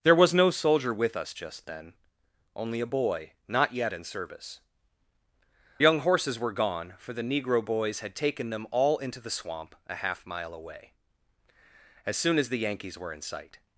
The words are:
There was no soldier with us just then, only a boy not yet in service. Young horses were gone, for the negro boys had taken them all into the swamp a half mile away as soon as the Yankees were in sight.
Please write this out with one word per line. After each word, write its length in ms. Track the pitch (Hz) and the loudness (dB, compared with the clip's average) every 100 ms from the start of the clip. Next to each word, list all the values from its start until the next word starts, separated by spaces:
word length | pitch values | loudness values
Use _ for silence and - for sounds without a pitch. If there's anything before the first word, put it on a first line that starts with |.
There 120 | 160 | 8
was 180 | 170 175 | 8 8
no 160 | 175 185 | 8 4
soldier 460 | - 156 151 127 | 4 4 4 2
with 200 | 107 113 | 0 0
us 160 | 90 78 | 0 -8
just 360 | - 80 - - | -10 -12 -12 -12
then, 260 | 80 80 _ _ _ _ _ _ | -12 -14 _ _ _ _ _ _
only 240 | - 113 117 | -8 -6 -4
a 80 | 117 | -2
boy 480 | 135 117 82 80 _ - | 0 0 -2 -6 _ -2
not 260 | 120 143 | 0 0
yet 180 | 123 117 | 0 -4
in 120 | 87 | -4
service. 580 | 85 101 90 - - - _ _ _ _ _ _ _ _ _ _ _ _ | -8 -8 -10 -12 -14 -18 _ _ _ _ _ _ _ _ _ _ _ _
Young 220 | 156 156 | 6 6
horses 400 | 147 180 - 113 | 2 2 0 -4
were 140 | 117 | -4
gone, 400 | 101 107 87 87 92 | 0 -2 -2 -8 -14
for 140 | - | -10
the 180 | 117 120 | -6 -2
negro 340 | 143 131 120 | -2 2 0
boys 360 | 110 110 107 104 | 2 -2 -2 -4
had 160 | 107 | -10
taken 340 | - 147 143 120 | -2 -4 -2 -6
them 160 | 110 110 | -6 -4
all 260 | 123 139 156 | 2 2 2
into 200 | 131 123 | -4 -8
the 120 | 113 | -8
swamp 440 | - 85 80 80 - - | -8 -8 -10 -10 -16 -12
a 80 | |
half 300 | 90 95 87 | -6 -4 -6
mile 280 | 92 87 82 | -8 -10 -8
away 380 | 82 80 76 - _ _ _ _ _ _ _ _ - - - | -12 -14 -16 -20 _ _ _ _ _ _ _ _ -20 -20 -10
as 120 | - 107 | -6 -2
soon 200 | 170 160 | 2 2
as 120 | 123 | 0
the 100 | 123 | -2
Yankees 380 | 110 101 95 87 | -2 -4 -8 -10
were 160 | 87 | -10
in 80 | 78 | -10
sight. 380 | - 78 76 - _ | -10 -10 -12 -20 _